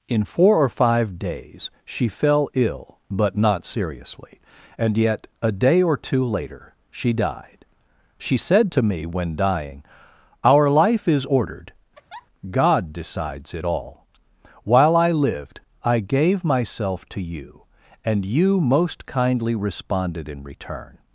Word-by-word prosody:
"In 110 -4 0
four 180 - +4
or 140 - +3
five 115 -7 +1
days - - -7 0.2
she 120 - -2
fell 145 +7 +1
ill, 125 -3 -2
but 100 0 -1
not 105 -5 +2
seriously, 80 - -7 0.4
and 110 -2 0
yet 110 -1 0 0.2
a 110 - +2
day 130 - +4
or 160 -5 +2
two 130 0 -1
later 110 -4 -6 0.2
she 120 - -1
died. 110 -4 -5 0.5
She 130 - -1
said 195 - +3
to 130 - +2
me 90 -7 -1
when 85 -2 -5
dying, 75 -7 -2 0.6
'Our 145 +1 +6
life 180 +7 +3
is 140 -4 +2
ordered, 135 -4 -2 0.8
God 85 -3 +2
decides - - -8
it - - -7
all. - - -5 0.6
While 135 +9 +5
I 170 0 +4
lived 140 - -2 0.2
I 120 -1 +2
gave 155 - +1
myself 115 - -2
to - - -9
you, 85 -5 -11 0.4
and 105 -3 0
you 180 - +2
most 150 +4 +1
kindly 125 -2 0
responded 95 -5 -4
in 70 -2 -11
return. 70 0 -13
115 Hz, 140 wpm, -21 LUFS, 95-145 Hz, 0.8 s, Our